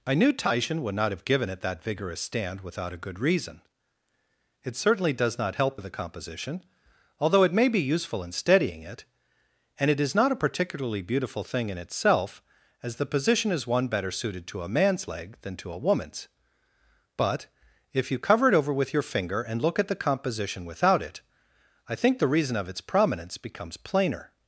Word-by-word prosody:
I 135 - +1
knew 270 - +6
Titian 120 - 0
would 100 -3 -4
not 105 0 +1
have 95 -1 -8
given 130 -5 +2
it 95 -1 -8
that 90 -1 -5
vigorous 95 -6 -6
stand 95 -5 -4
without 90 -1 -8
a 85 - -13
good 95 -2 -9
reason. 165 +7 0 1.0
It 125 - -7
certainly 185 - +3
does 120 -2 0
not 120 - -2
help 135 -1 +1
of 100 - -13
the 95 - -10
composition, 130 - -8 0.6
although 190 +6 +6
it 180 -2 +4
may 240 +6 +5
be 220 -6 +2
useful 160 - -2
in 85 - -11
steadying 90 - +3
it, 80 - -14 0.7
and 140 +2 +4
it 145 0 +1
is 145 +3 0
not 255 +6 +5
a 265 - -2
particularly 135 - -2
beautiful 120 0 -2
thing 120 -1 -3
in 95 - -6
itself, 85 -1 +1 0.4
as 120 -1 -6
the 145 - -2
position 210 - +2
is 150 -10 -2
one 125 +2 +1
better 100 -4 -2
suited 90 -2 -5
to 95 -4 -7
a 85 - -7
man's 190 - +2
leg 85 +7 -10
than 95 -1 -9
to - - -10
a - - -9
woman's. - - -1 0.9
But - - -1 0.5
if 130 0 -1
you 130 - +1
cover 225 - +5
it - - +5
over 145 -2 +3
with 135 -1 -1
your 150 -1 +2
finger 95 0 -2
and 115 0 -5
look 165 +5 +1
at 205 - +3
the 200 - -1
composition 120 - -3
without 85 -1 +3
it, - - -11 0.7
I - - -4
think 255 +2 +3
the - - +4
reason 140 -4 +1
of 95 -3 -4
its 95 0 -7
prominence 85 -1 +1
becomes 85 0 -11
plainer. 190 - -1
125 Hz, 200 wpm, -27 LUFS, 95-160 Hz, 1.0 s, knew